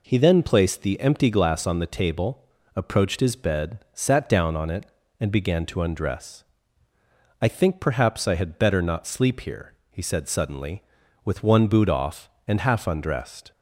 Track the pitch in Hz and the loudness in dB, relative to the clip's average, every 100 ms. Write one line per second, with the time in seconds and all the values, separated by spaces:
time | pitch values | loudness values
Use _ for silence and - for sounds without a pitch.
0 | _ 127 156 185 - 110 92 - 101 98 | _ 4 6 6 4 4 4 0 -4 0
1 | 135 147 131 107 82 80 95 85 85 - | 0 2 2 2 2 0 -2 -4 -4 -2
2 | 90 80 98 131 _ _ _ - - 104 | -4 -2 -4 -6 _ _ _ -10 -2 0
3 | 98 - 131 - 85 76 80 110 _ - | 0 0 -2 -2 -4 -2 -4 -10 _ -8
4 | - 139 - 101 82 78 78 92 - _ | 0 0 2 0 2 -2 -4 -6 -10 _
5 | _ _ 107 104 95 82 80 90 85 78 | _ _ -2 0 0 -2 -4 -4 -4 -4
6 | 76 64 - - _ _ _ _ _ _ | -6 -6 -12 -20 _ _ _ _ _ _
7 | _ _ _ _ - - 185 185 156 120 | _ _ _ _ -2 2 0 2 -4 2
8 | 117 - - 85 87 - 107 95 85 82 | 0 0 -4 -2 -4 0 2 2 0 -4
9 | - - 131 127 - 55 - _ _ - | -8 -2 -2 -2 -10 -12 -16 _ _ -12
10 | - 87 71 - 71 69 71 95 _ _ | -6 -6 -4 -4 -4 -6 -10 -10 _ _
11 | _ _ - 98 107 110 110 110 101 69 | _ _ -6 -2 4 4 6 4 4 0
12 | 69 - - _ - 104 127 113 - 80 | -2 -8 -20 _ -4 -2 0 -2 -2 -4
13 | 76 67 - - - _ | -4 -6 -8 -20 -20 _